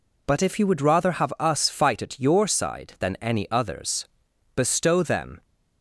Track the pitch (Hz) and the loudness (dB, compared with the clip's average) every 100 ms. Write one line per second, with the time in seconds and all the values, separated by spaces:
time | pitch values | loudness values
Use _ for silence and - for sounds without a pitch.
0 | _ _ - 143 185 - 202 160 147 170 | _ _ -2 0 0 0 0 2 4 4
1 | 185 160 143 - 160 147 - - 143 113 | 2 0 -4 0 -2 0 -2 2 0 2
2 | - - 127 185 202 - 76 62 - - | -8 -2 2 4 2 -2 -4 -6 -14 -4
3 | 92 95 117 113 95 117 107 69 - - | -4 -2 -2 -2 0 -2 -2 -8 -6 -6
4 | - _ _ _ _ - 123 - 170 180 | -8 _ _ _ _ -4 -2 0 2 2
5 | 165 101 64 69 _ _ _ _ | 0 -2 -4 -16 _ _ _ _